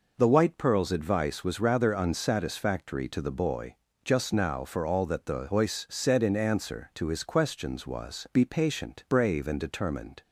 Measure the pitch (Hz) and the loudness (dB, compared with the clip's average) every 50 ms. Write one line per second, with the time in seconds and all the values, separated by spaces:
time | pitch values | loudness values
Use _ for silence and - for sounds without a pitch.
0 | _ _ _ - 123 117 127 156 170 175 - - - 139 110 98 90 78 92 82 | _ _ _ 4 6 6 8 6 6 4 0 0 2 2 4 4 2 0 -2 -2
1 | 76 85 101 87 76 73 - - - 92 85 98 110 117 120 127 120 113 104 98 | 0 0 0 0 0 -2 -4 -4 -4 -4 -2 0 0 0 2 2 2 2 2 2
2 | 92 85 80 - - - 113 104 87 76 - - - 104 98 85 _ - - 67 | 0 0 0 0 0 0 0 0 0 -2 -6 -2 -2 -2 -2 -2 _ -6 -6 -6
3 | 65 62 - 87 71 71 67 69 90 80 65 58 58 64 - _ _ _ _ _ | -6 -4 -6 -6 -6 -4 -2 -2 -2 -2 -2 -4 -6 -12 -14 _ _ _ _ _
4 | _ - 135 127 - - 110 107 95 82 69 65 67 - - 90 80 78 90 95 | _ 0 0 0 2 0 0 2 2 0 -2 -4 -6 -6 -4 -4 -2 0 0 0
5 | 95 80 80 71 _ - 73 64 67 69 98 104 110 98 - - - _ - - | 0 0 -2 -4 _ -4 -6 -6 -4 -2 0 0 0 0 -2 -8 -10 _ -10 -2
6 | - 139 131 127 117 101 98 104 107 110 107 98 - - - 58 71 - _ - | 0 2 4 4 4 2 2 2 2 2 0 0 -2 -6 -10 -10 -12 -14 _ -4
7 | 87 78 82 - - - - 160 160 139 - - - 69 65 62 - 65 64 58 | -2 -2 -2 -4 -6 0 0 2 2 2 -4 -8 -6 -6 -6 -8 -8 -8 -8 -8
8 | 58 67 - - - - _ 127 123 - - 165 160 156 - - - 58 - - | -8 -10 -12 -14 -14 0 _ 2 2 4 2 0 0 0 0 -4 -8 -10 -12 -16
9 | - _ 131 127 120 107 85 73 67 76 76 69 - 90 - - 104 85 71 62 | -4 _ 2 4 4 4 2 0 0 -2 -2 -2 -4 -6 -4 -4 -2 -2 -2 -4
10 | 57 55 - - _ _ | -6 -10 -16 -20 _ _